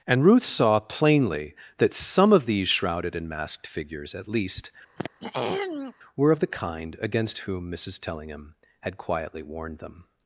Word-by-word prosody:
And 130 +4 +4
Ruth 240 +5 +8
saw 110 - +4
plainly 110 - +1 0.2
that - - +3
some 200 +3 +5
of 185 -10 +6
these 100 -5 -1
shrouded 85 0 0
and 80 -1 -7
masked 80 -1 -7
figures, 75 -1 -9
at 95 - -12
least, 110 - -2 1.4
were 145 +3 +4
of 160 - +2
the 185 - +1
kind 80 - -8
against 110 0 -2
whom 90 -3 -8
Missus 90 +3 -3
Tellingham 75 -1 -11 0.3
had - - -8
quietly 80 - -6
warned 80 +1 -12
them. - - -18
95 Hz, 150 wpm, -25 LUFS, 80-120 Hz, 1.4 s, Ruth